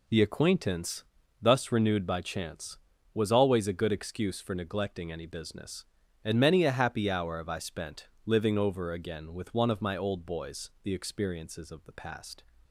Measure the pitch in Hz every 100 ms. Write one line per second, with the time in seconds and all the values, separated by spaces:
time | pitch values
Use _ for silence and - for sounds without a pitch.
0 | _ 110 104 - 160 190 - 87 87 -
1 | _ _ _ _ 110 131 - 117 110 107
2 | 90 90 - 101 82 76 - - _ _
3 | _ - 101 117 139 120 104 92 107 98
4 | - - 101 - - 90 82 104 101 -
5 | 85 80 82 82 80 - - - - _
6 | _ _ 110 110 139 185 156 127 123 117
7 | 101 92 85 82 80 82 - - 78 76
8 | - _ - 110 107 104 101 92 85 87
9 | 85 78 80 87 90 117 117 104 101 92
10 | 98 95 82 82 69 69 - _ 104 92
11 | - - 98 85 80 - 76 82 - -
12 | 85 - - - _ _ _